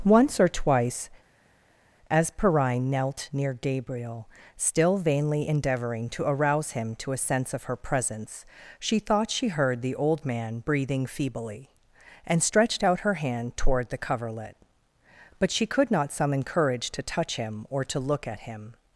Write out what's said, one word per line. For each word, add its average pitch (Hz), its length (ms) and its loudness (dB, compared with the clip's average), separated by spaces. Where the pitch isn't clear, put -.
Once 226 360 6
or 180 100 8
twice, 123 640 0
as 160 180 4
Perrine 131 640 2
knelt 135 420 -2
near 139 220 -2
Gabriel, 120 760 -6
still 175 420 2
vainly 147 500 0
endeavoring 120 640 0
to - 140 -6
arouse 147 480 0
him 113 240 -4
to - 160 -6
a 131 60 -4
sense 131 360 -2
of 131 100 -8
her 123 120 -4
presence, 127 680 -4
she - 180 0
thought 214 320 0
she - 180 -2
heard 131 340 0
the 127 120 -2
old 151 320 0
man 117 320 -4
breathing 135 480 0
feebly, 123 640 -8
and 170 160 2
stretched - 400 2
out 180 200 2
her 208 120 2
hand 120 420 -4
toward 127 340 4
the 131 80 -6
coverlet; 113 580 -6
but 185 140 0
she - 120 0
could 269 280 2
not 147 200 0
summon 143 300 0
courage 127 480 0
to - 140 -8
touch - 320 -4
him 110 340 -8
or 135 160 -4
to - 160 -4
look 139 260 -2
at 110 140 -8
him. 110 340 -14